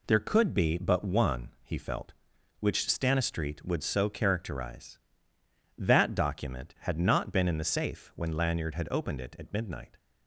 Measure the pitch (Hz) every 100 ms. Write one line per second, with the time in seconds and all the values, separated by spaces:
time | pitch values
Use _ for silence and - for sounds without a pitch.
0 | - 110 - 214 214 101 82 85 90 90
1 | 98 98 98 62 60 _ _ 76 - 57
2 | - _ _ _ _ _ 104 - - -
3 | 127 135 - - 73 73 85 85 - 104
4 | 104 - 101 90 - 69 60 57 - -
5 | _ _ _ _ _ _ _ - 95 135
6 | 202 107 73 - 67 64 67 - - 80
7 | 90 151 - 95 90 80 80 - 85 69
8 | - - 82 78 85 82 80 80 82 147
9 | - 69 62 - - 104 110 64 - -
10 | _ _